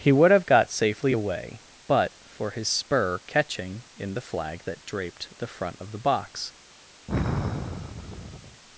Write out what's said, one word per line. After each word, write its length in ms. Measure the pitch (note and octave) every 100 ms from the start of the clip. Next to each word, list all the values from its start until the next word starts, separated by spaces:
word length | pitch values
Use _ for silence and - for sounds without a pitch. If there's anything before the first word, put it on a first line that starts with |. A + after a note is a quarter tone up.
He 100 | D3
would 200 | C3+ E3+
have 160 | G3 F3
got 240 | B2 G#2+
safely 420 | - A2 G#2 C#3
away 480 | A#2+ G2+ F2 - - - - -
but 240 | C3 F#2+ - -
for 240 | - G#2+
his 160 | A#2 G#2+
spur 520 | - - C3+ F#2+ F2+ -
catching 560 | D3 C#3 - F#2 G2+ - -
in 160 | G2+
the 80 | G2+
flag 420 | - F2 D#2 E2+
that 200 | - F2
draped 440 | - G#2 F2+ - - -
the 80 | A#2+
front 300 | - F2+ -
of 140 | G2
the 120 | G#2+
box. 460 | C3+ A#2+ F#2+ - - - - - - - - - - - - - - - - - - - - - - - -